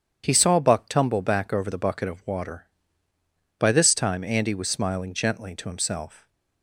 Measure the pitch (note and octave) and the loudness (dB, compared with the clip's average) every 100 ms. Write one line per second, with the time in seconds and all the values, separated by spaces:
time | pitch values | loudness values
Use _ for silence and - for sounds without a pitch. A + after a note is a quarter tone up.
0 | _ _ - C3+ F3+ F3 C3 A2+ _ C#3+ | _ _ 0 2 4 4 4 4 _ 0
1 | C3 A2 F#2 G2+ F#2+ G#2 G2 F#2 F#2+ - | 2 0 0 -2 -2 -4 -4 -2 -2 -2
2 | F#2+ F2 - F#2+ F2 E2 _ _ _ _ | -8 -8 -8 -6 -8 -12 _ _ _ _
3 | _ _ _ _ _ _ A2 B2+ E3 - | _ _ _ _ _ _ 4 4 4 2
4 | A2 F#2 F#2 A2+ A2 G2 F#2 - F#2+ F#2 | 0 -2 -2 0 0 -2 -4 -2 -2 -2
5 | F#2 F#2 A2+ G#2+ G2+ F2+ - F2 - F2+ | -6 -2 -2 -2 -10 -10 -10 -6 -4 -4
6 | D#2 - _ _ _ _ | -8 -16 _ _ _ _